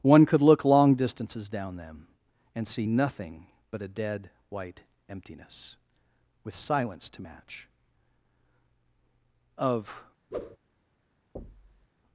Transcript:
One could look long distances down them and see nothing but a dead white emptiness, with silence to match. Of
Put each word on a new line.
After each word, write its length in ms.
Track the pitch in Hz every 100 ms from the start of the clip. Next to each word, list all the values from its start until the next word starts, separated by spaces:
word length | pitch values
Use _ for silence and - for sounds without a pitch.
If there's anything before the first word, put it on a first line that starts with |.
One 240 | 135 151
could 160 | 151 151
look 240 | 147 151
long 300 | 139 139 143
distances 520 | 127 127 - 107 113 101
down 280 | 104 95
them 320 | 90 80 78 78 _ _ _ _
and 120 | 117 110
see 200 | -
nothing 640 | 107 117 139 - 87 80 85 _ _
but 120 | 107
a 60 | 98
dead 420 | 98 107 104 98 _ _
white 340 | 101 92 - _ _ -
emptiness, 680 | 95 - 78 - - - - _ _ _ _ _ _
with 100 | 110
silence 540 | - - 147 120 85 -
to 140 | -
match. 480 | 85 73 _ - - _ _ _ _ _ _ _ _ _ _ _ _ _ _ _ _ _ _ -
Of 500 | 135 120 104 - - _ _ - - - _ _ _ _ _ _ _ - - - _ _ _ _ _